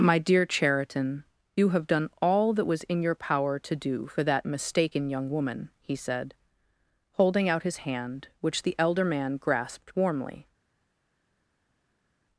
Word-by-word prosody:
"My 170 -1 +7
dear 180 +2 +4
Cheriton, 140 -2 0 0.3
you 200 0 +5
have 180 -3 +1
done 155 -2 +1
all 205 +6 +4
that 215 -1 +1
was 165 -2 0
in 175 -1 -1
your 165 0 +2
power 140 -3 -1
to 165 - -5
do 135 -5 -4
for 155 - -2
that 145 -3 +1
mistaken 145 -1 0
young 135 0 -4
woman," 140 -5 -3
he 140 - -5
said, 125 -2 -5 0.8
holding 195 0 +4
out 165 -1 +2
his 175 -1 -5
hand, 130 0 -6
which 160 +1 -1
the 180 - -1
elder 175 +3 +3
man 140 -5 -1
grasped 135 +1 -3
warmly. 185 -8 -2
155 Hz, 150 wpm, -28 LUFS, 140-175 Hz, 0.8 s, My